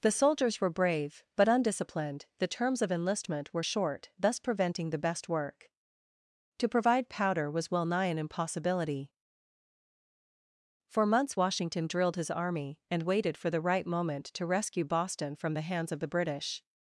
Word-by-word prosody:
The 220 - +5
soldiers 265 0 +4
were 190 -2 +2
brave 160 -4 0
but 200 0 +7
undisciplined; 185 - +1
the 185 - +2
terms 250 +5 0
of 210 -4 +1
enlistment 175 -4 -2
were 165 -1 -1
short, 165 -4 -1
thus 205 +6 +3
preventing 180 -8 -1
the 160 -1 -2
best 170 +1 -2
work. 160 - -4 0.9
To 240 - +2
provide 240 +2 +4
powder 190 -8 0
was 165 +2 -2
well 175 -1 +1
nigh 180 +3 +2
an 165 -3 -1
impossibility. 155 -2 -2 1.8
For 215 -2 +3
months 235 +2 +3
Washington 180 -3 +1
drilled 175 +1 +1
his 165 -3 -3
army, 155 -4 -3
and 175 -1 0
waited 185 -2 +1
for 170 - -2
the 165 -1 +1
right 180 +2 +2
moment 170 -5 -2
to 175 - -4
rescue 180 -1 +1
Boston 165 -2 -1
from 160 +1 -3
the 155 - -2
hands 165 0 -3
of 160 - -4
the 160 - -3
British. 155 -3 -2
175 Hz, 165 wpm, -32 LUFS, 160-195 Hz, 1.8 s, but